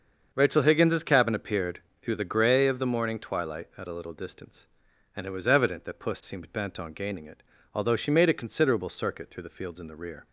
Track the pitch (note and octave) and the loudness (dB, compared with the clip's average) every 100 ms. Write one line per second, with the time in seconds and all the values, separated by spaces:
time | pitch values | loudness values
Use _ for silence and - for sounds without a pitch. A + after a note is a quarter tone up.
0 | _ _ _ - C#3 D3+ C3+ D3+ E3 E3 | _ _ _ 2 4 6 4 6 4 2
1 | - C3+ A#2 G#2+ - G#2 F2 F2 _ _ | 4 4 4 0 -2 -2 -2 -6 _ _
2 | - G2 F#2 A2 A2+ C3 C3+ B2+ B2+ A#2+ | -6 -4 -2 2 4 4 2 0 -2 -2
3 | A2+ A2+ - F#2 E2 D#2 - - F2+ E2+ | -2 -6 -4 -4 -4 -6 -10 -12 -8 -8
4 | E2 D#2+ F#2 - - - - _ _ _ | -8 -8 -10 -10 -20 -20 -20 _ _ _
5 | _ - F#2+ F#2+ F#2 C#3 A#2 E2+ F2 - | _ -10 -8 -4 2 4 4 -2 -10 -6
6 | - G2 - F#2+ E2+ A2 G2+ - E2 D#2+ | -6 -6 -8 -12 -8 -6 -6 -6 -12 -6
7 | G2+ F#2 D2+ - _ _ _ G#2+ G#2 A#2 | -6 -6 -12 -20 _ _ _ -2 2 2
8 | - D3+ E3+ - A2+ - D3 A2+ F2+ - | 4 4 4 2 -6 0 2 2 0 -4
9 | G#2 - - - E2+ - F#2 E2 D#2+ D#2 | -6 -6 -14 -12 -14 -10 -10 -10 -14 -10
10 | E2+ D2 - | -10 -10 -16